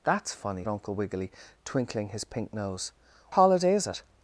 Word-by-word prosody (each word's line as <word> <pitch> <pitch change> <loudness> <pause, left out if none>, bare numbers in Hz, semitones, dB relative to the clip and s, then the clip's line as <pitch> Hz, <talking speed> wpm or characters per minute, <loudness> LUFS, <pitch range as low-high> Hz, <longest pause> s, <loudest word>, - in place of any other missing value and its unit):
"That's - - +1
funny," 95 -3 -6
Uncle 105 -1 -4
Wiggily, 95 -2 -4 0.3
twinkling 115 -6 -2
his 110 -2 -5
pink 115 -4 -7
nose. 100 -3 -5 0.4
"Holiday 185 0 +7
is 205 - +3
it?" - - -6
105 Hz, 155 wpm, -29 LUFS, 100-135 Hz, 0.4 s, Holiday